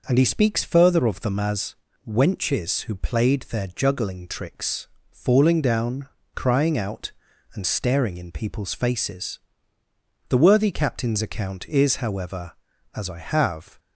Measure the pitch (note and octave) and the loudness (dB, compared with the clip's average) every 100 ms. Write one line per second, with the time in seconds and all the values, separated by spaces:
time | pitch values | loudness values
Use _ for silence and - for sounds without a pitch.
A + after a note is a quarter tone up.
0 | - B2 C3 - G#3+ - - E3+ F3+ F3 | 2 2 2 2 2 0 2 4 6 4
1 | A#2+ - G#2+ G2 G#2 G#2 - - _ _ | 0 0 -4 -2 -2 -2 -6 -10 _ _
2 | A#2+ G#2+ D3 F#3+ - B2 E2+ - - G2 | -4 2 2 2 -2 -2 0 -2 -2 -4
3 | - A#2 B2 C3+ - A2+ F#2+ - C3+ C#3 | -2 2 2 0 -2 -6 -6 -2 -2 0
4 | G#2 F#2 F2 - F2+ - - - - - | -4 -6 -12 -10 -10 -4 -4 -4 -8 -20
5 | _ - - B2+ D#3 E3+ B2+ A2+ A#2+ C3 | _ -8 2 4 4 2 0 0 -2 -6
6 | C#3 _ _ - C3 B2+ D#3+ C#3+ G2 A#2 | -10 _ _ -4 0 2 0 0 -4 -6
7 | - _ _ _ _ - F#2+ - A#2+ C#3 | -12 _ _ _ _ -2 0 2 2 0
8 | A#2 F2 F2+ - G#2 - G2 - B2 A#2+ | 0 -4 -10 -6 -6 -4 -6 -2 -2 0
9 | - F#2 - - _ _ _ _ _ _ | -4 -4 -10 -12 _ _ _ _ _ _
10 | _ _ _ B2 E3+ G#3 G#3 - C#3+ - | _ _ _ 4 6 6 2 0 -2 -2
11 | A#2+ G#2+ G#2+ - G2 F#2+ - D3+ C#3 - | -2 -2 -2 -4 -6 -6 -2 2 2 2
12 | A#2 G2 F2+ F#2 F2 _ _ _ _ - | -2 -4 -6 -8 -10 _ _ _ _ -8
13 | F#2+ E2+ - D#3 A#2 D#2+ - - _ | -6 -8 -2 0 0 -2 -12 -20 _